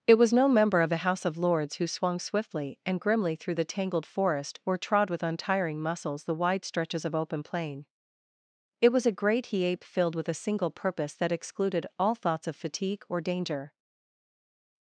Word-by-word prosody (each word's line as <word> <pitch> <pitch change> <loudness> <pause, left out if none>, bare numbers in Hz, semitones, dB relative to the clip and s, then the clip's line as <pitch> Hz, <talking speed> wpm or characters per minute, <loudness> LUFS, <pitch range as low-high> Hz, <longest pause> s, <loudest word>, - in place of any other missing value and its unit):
It 230 - +11
was 235 0 +6
no 255 +3 +7
member 215 -8 +6
of 165 - +3
the 170 +1 -1
House 185 0 +1
of 170 -2 -1
Lords 170 -4 +1
who 175 - -1
swung 180 +1 -1
swiftly 175 - -4
and 185 -1 -1
grimly 205 -4 +2
through 175 +2 -5
the 165 0 0
tangled 185 -3 -2
forest 160 -7 -1
or 185 -1 +1
trod 205 +1 +2
with 170 -1 -3
untiring 165 -1 -1
muscles 155 -2 -4
the 165 - -2
wide 180 +3 0
stretches 165 -1 -3
of 165 - -3
open 160 -1 -2
plain 150 -4 -6 1.0
it 240 - +9
was 255 -1 +2
a 240 - +6
great 215 +5 +1
he 195 -5 0
ape 180 0 -1
filled 175 -3 0
with 160 0 -4
a 165 - 0
single 200 0 -2
purpose 155 -4 -3
that 170 -1 -1
excluded 175 +1 -2
all 210 +5 +3
thoughts 165 -7 -2
of 165 - -4
fatigue 190 +6 -5
or 175 0 -2
danger. 160 -5 -4
175 Hz, 195 wpm, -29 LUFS, 165-195 Hz, 1.0 s, It